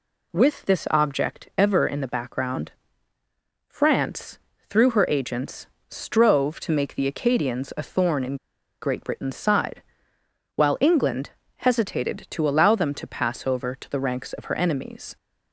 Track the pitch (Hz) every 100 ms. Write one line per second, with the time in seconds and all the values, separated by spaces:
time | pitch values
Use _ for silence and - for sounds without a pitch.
0 | _ _ _ 160 277 - - 190 - 151
1 | 151 139 139 - - - 202 190 143 147
2 | 131 123 120 - 127 131 156 _ _ _
3 | _ _ _ _ _ _ _ - 302 196
4 | 131 - - - _ _ _ 208 254 220
5 | 185 147 123 123 135 - - _ _ -
6 | - 220 233 147 139 165 - 151 143 -
7 | 135 - 240 247 139 123 143 - - -
8 | 180 147 127 139 _ _ _ _ 139 123
9 | - 120 135 - - 202 - - _ _
10 | _ _ _ _ _ - 147 143 302 339
11 | 147 127 143 _ _ _ 254 240 196 147
12 | 127 - - - 151 143 185 220 151 143
13 | 135 - 120 120 135 127 123 127 - 135
14 | 131 123 - - - - 175 139 - 50
15 | - - _ _ _